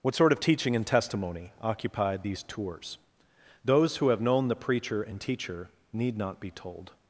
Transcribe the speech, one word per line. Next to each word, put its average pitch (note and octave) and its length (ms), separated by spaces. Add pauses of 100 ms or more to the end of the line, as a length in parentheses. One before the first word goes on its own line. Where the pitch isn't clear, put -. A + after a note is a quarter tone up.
What C3 140
sort D#3+ 160
of C#3 80
teaching C#3 360
and A2 100
testimony F2+ 760
occupied G2+ 640
these G2 200
tours, - 560 (640)
those D3+ 320
who C#3 140
have A2 120
known B2+ 260
the A#2 60
preacher A#2 480
and G2 180
teacher F#2 520 (240)
need A#2 240
not G2 240
be F#2+ 100
told. F2+ 400 (180)